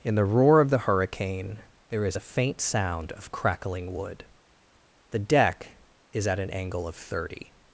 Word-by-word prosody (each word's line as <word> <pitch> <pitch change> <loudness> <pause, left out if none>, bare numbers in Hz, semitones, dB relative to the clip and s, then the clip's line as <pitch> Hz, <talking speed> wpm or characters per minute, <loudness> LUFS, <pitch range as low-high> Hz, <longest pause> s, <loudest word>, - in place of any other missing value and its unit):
In 110 -3 -1
the 105 -1 +4
roar 130 +10 +7
of 145 -2 +5
the 135 -2 +4
hurricane 95 0 -2 0.3
there 110 -3 -2
is 95 - -2
a - - -4
faint 130 +2 -2
sound 85 -7 -1
of - - -16
crackling 90 -1 -3
wood. 90 - -9 0.9
The 115 - -2
deck 100 - +3 0.4
is - - -2
at 95 - 0
an 95 0 -5
angle 90 -2 -6
of 85 - -9
thirty. - - -9
100 Hz, 170 wpm, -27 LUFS, 95-110 Hz, 0.9 s, roar